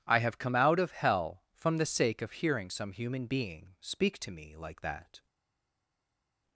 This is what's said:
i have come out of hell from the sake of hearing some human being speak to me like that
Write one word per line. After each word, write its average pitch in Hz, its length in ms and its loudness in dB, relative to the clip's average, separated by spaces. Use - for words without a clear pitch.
i 117 120 6
have 117 200 0
come 123 160 0
out 151 240 6
of 180 120 0
hell 92 520 0
from 165 240 0
the 156 80 2
sake 123 380 0
of 110 100 -6
hearing 120 380 -2
some 101 240 -8
human 120 340 -6
being 92 540 -6
speak - 380 0
to - 120 -10
me 78 240 -14
like 80 280 -10
that 80 400 -8